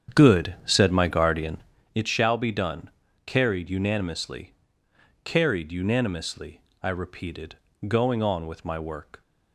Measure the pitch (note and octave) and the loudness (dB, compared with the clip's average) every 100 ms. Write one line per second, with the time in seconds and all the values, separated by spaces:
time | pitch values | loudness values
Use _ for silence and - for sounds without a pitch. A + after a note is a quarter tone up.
0 | - - C#3+ F2+ D#2+ F2+ - - G2 F2+ | 2 8 8 8 0 -10 -2 4 4 4
1 | F2 E2 E2 D#2+ D#2+ E2 - _ _ A2+ | 2 2 2 0 -4 -10 -16 _ _ -6
2 | G#2+ - A2+ A#2 A#2+ G#2 F2+ D2+ F#2 _ | -4 0 0 0 -2 -4 -4 -6 -14 _
3 | _ _ - C3 B2 F#2 E2+ F#2+ G2+ G#2+ | _ _ -4 0 0 -2 -4 -2 -2 -2
4 | F2+ D#2 - B1+ - _ _ _ _ _ | -4 -6 -10 -12 -16 _ _ _ _ _
5 | _ _ - E3 D#3+ F#2+ D#2 F2+ F#2+ B2 | _ _ -4 0 0 -2 -4 -4 0 0
6 | A#2 E2 - - D#2+ - _ _ F#2 F#2 | -2 -4 -10 -12 -16 -16 _ _ -6 -6
7 | F2 - F2 D#2+ D#2+ - _ _ G#2 A2+ | -8 -10 -10 -10 -14 -18 _ _ -2 0
8 | B2+ A#2 G#2+ F2 D#2+ D#2+ F2 D#2+ D#2+ D2+ | 2 0 0 -2 -6 -10 -8 -8 -8 -10
9 | - - _ _ _ | -14 -20 _ _ _